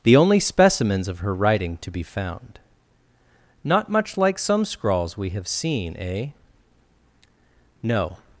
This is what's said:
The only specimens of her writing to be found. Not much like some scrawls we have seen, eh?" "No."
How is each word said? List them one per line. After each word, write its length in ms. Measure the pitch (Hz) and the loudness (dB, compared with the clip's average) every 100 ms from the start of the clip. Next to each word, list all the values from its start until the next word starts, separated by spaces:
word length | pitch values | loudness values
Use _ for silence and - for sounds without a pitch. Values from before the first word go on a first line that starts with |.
The 120 | 117 | 8
only 240 | 131 180 202 | 6 6 4
specimens 680 | - - 185 - 110 98 92 | 2 4 4 4 0 0 -4
of 120 | 87 | -6
her 160 | 98 | -6
writing 420 | 92 104 107 87 85 | 0 2 2 -2 -8
to 100 | - | -10
be 100 | 90 | -10
found. 580 | 82 - 92 82 123 - _ _ _ _ _ _ _ _ _ _ | -8 -8 -8 -8 -16 -20 _ _ _ _ _ _ _ _ _ _
Not 280 | 143 185 214 | 0 0 2
much 260 | 214 214 - | -2 -2 0
like 220 | 190 190 | 0 0
some 260 | - 208 | -2 -2
scrawls 520 | 214 - 107 92 85 - | -2 -4 0 0 -2 -4
we 120 | 95 | -6
have 160 | 92 90 | -6 -8
seen, 480 | - 165 139 85 - | -6 -4 -4 -4 -8
eh?" 320 | 90 95 139 - _ _ _ _ _ _ _ _ _ _ _ _ _ _ | -8 -6 -8 -12 _ _ _ _ _ _ _ _ _ _ _ _ _ _
"No." 340 | 113 113 80 87 _ _ | -2 -2 -2 -8 _ _